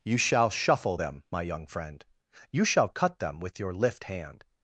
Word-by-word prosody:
You 115 +3 +1
shall 115 -1 +5
shuffle 95 - +2
them, 70 +2 -6
my 90 -2 -3
young 80 -2 -7
friend. 75 -2 -10 0.5
You 185 +10 +3
shall 215 - +5
cut 180 0 -1
them 75 +1 -5
with 90 +3 -10
your 95 -3 -5
lift 120 +5 0
hand. 85 -7 -10
90 Hz, 195 wpm, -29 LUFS, 80-115 Hz, 0.5 s, shall